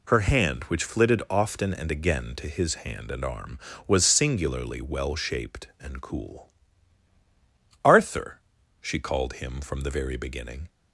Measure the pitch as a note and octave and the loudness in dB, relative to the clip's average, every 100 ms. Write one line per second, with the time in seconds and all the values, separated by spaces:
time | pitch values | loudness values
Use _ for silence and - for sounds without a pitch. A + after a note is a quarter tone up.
0 | - A#2 F#2+ C#3 F2 B1 - E2+ - A2 | 4 4 6 4 2 -2 -4 -4 -2 4
1 | A#2 A2+ - F#2+ G#2 - G2 - E2 D2+ | 4 4 2 0 0 0 -2 -2 -4 0
2 | E2+ C#2 A#1 B1 D2 - E2 - - G#1+ | 0 0 -4 -8 -8 -2 -2 -2 -8 -10
3 | A1 B1 C2 A1 G#1 B1 - - - F#2+ | -8 -6 -6 -6 -10 -14 -14 -14 2 4
4 | - - D3 A#2 D2 B1+ A#1+ A#1 B1+ C#2 | 6 4 4 2 0 -2 -6 -8 -6 -2
5 | C#2 D2+ - B1+ A1+ - - _ C2 C2 | -2 -2 -4 -4 -6 -12 -18 _ -12 -10
6 | - C2+ G1+ - - _ _ _ _ _ | -8 -8 -8 -14 -18 _ _ _ _ _
7 | _ _ _ _ _ _ _ _ - G3+ | _ _ _ _ _ _ _ _ 8 8
8 | - - - - _ _ _ _ - - | 8 -6 -6 -14 _ _ _ _ -4 -4
9 | - C2+ B1+ - B1+ B1+ C#2 C2+ C#2 C#2+ | 0 0 0 -4 -8 -8 -6 -4 -2 -2
10 | C2 B1+ C#2 B1+ A#1+ B1+ E2 _ _ | -4 -4 -6 -8 -10 -12 -14 _ _